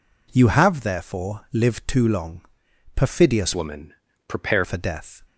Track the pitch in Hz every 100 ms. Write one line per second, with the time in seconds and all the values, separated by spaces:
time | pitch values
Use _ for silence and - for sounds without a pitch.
0 | _ _ _ 123 120 85 190 156 107 90
1 | - 92 92 104 _ 113 120 110 - 131
2 | 117 104 82 90 _ _ _ _ - -
3 | 135 - 165 113 90 90 78 73 76 _
4 | _ _ _ - - 104 90 92 92 78
5 | - - -